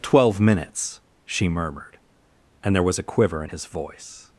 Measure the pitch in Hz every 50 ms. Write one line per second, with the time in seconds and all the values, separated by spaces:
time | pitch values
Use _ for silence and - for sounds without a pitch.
0 | - - - 139 127 113 98 95 107 110 107 87 73 - _ - - - - -
1 | _ _ _ _ _ - - - 107 87 82 85 82 78 73 73 - - - _
2 | _ _ _ _ _ _ _ _ _ _ _ _ - 104 95 92 90 92 90 -
3 | - - - - 113 90 82 78 78 78 - 78 - - - 82 73 - - -
4 | - - - - - _ _